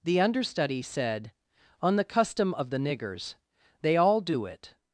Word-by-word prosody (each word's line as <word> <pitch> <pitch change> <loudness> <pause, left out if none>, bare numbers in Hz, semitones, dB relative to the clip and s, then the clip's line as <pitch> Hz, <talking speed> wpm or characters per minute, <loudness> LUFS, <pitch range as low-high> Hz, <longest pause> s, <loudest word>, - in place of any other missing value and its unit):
The 175 +2 +2
understudy 185 - +1
said: 110 -4 -4 0.5
"On 180 +3 +3
the 205 - +3
custom 210 -2 +1
of 145 -3 -5
the 135 - -2
niggers. 115 -10 -5 0.5
They 155 +2 +3
all 205 +6 +6
do 160 - -2
it." 90 - -15
160 Hz, 160 wpm, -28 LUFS, 125-195 Hz, 0.5 s, all